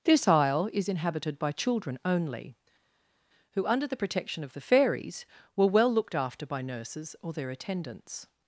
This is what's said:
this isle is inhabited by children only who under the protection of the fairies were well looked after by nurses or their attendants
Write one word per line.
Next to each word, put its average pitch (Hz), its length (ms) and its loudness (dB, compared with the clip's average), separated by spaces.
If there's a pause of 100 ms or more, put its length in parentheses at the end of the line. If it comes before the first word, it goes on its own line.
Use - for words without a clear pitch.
this 320 240 6
isle 156 460 4
is 202 160 -2
inhabited 160 480 -4
by 147 140 -2
children 190 520 -4
only 156 520 -4 (1000)
who 185 120 -2
under 262 220 0
the 262 80 -6
protection - 480 -6
of 135 100 -14
the 143 60 -10
fairies 208 680 2 (300)
were 196 100 6
well 220 260 6
looked 220 220 0
after 139 320 -4
by 131 160 -6
nurses 131 600 -10
or 165 100 -8
their 139 180 -6
attendants 139 800 -10 (200)